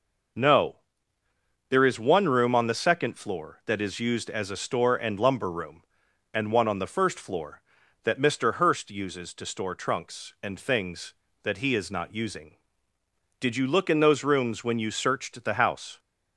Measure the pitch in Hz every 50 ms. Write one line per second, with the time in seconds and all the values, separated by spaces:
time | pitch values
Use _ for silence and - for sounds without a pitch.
0 | _ _ _ _ _ _ _ 117 123 147 143 113 87 73 - _ _ _ _ _
1 | _ _ _ _ _ _ _ _ _ _ _ _ _ _ 131 131 135 131 117 -
2 | 110 127 170 196 208 160 127 123 120 123 123 120 117 113 113 - - 175 170 -
3 | - 117 - - - - 95 82 78 76 - _ _ - 107 101 104 98 90 -
4 | 117 120 120 110 - - - 110 104 95 98 - - - - 123 120 123 123 -
5 | - 113 104 95 110 131 135 110 101 92 85 85 82 76 78 85 _ _ _ _
6 | _ _ _ _ _ _ - 110 107 107 110 120 113 110 104 95 95 - - 190
7 | 190 180 - - - - 95 85 76 71 71 - _ _ _ _ _ _ _ _
8 | _ 113 110 135 135 147 - - 127 117 104 143 175 175 139 - - - 104 98
9 | 98 92 85 90 87 - - - 92 - - - 98 92 87 - - - 117 90
10 | 80 - - - - - _ _ - 101 95 - - - 131 113 92 90 85 -
11 | - - _ _ _ _ _ _ _ 107 101 92 123 139 123 107 87 - 101 90
12 | 85 - 101 110 113 107 - 80 78 76 _ _ _ _ _ _ _ _ _ _
13 | _ _ _ _ _ _ _ _ - 123 113 127 131 131 151 196 185 - 160 151
14 | 151 151 151 - - 143 147 139 123 117 107 - - 117 117 117 110 110 - -
15 | - 131 131 127 - - - 120 _ 110 104 - 120 98 69 - - - - _
16 | _ _ _ _ _ _ _